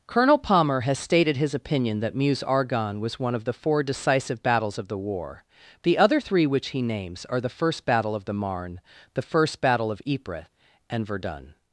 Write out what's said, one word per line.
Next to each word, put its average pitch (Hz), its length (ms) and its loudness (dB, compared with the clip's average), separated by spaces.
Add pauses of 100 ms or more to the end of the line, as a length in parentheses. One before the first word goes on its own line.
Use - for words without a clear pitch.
Colonel 262 300 4
Palmer 160 440 2
has 135 180 0
stated 156 380 2
his 143 160 0
opinion 123 480 0
that 107 140 -4
Meuse 139 280 0
Argonne 123 560 -2
was 113 200 -6
one 123 140 -2
of 110 120 -6
the 120 80 -2
four 151 280 0
decisive 135 600 -2
battles 110 340 0
of 101 100 -10
the 104 100 -6
war. 92 480 -8 (380)
The 175 140 4
other 214 220 4
three 185 300 2
which 135 220 0
he 135 120 -4
names 104 460 -4
are 127 140 -2
the 120 80 -4
first - 360 -4
battle 110 300 2
of 98 100 -6
the 107 80 -6
Marne, 92 480 -6 (340)
the - 80 -2
first - 380 0
battle 117 300 2
of 104 160 -6
Ypres, 131 400 -6 (420)
and 113 160 -2
Verdun. 87 500 -8 (180)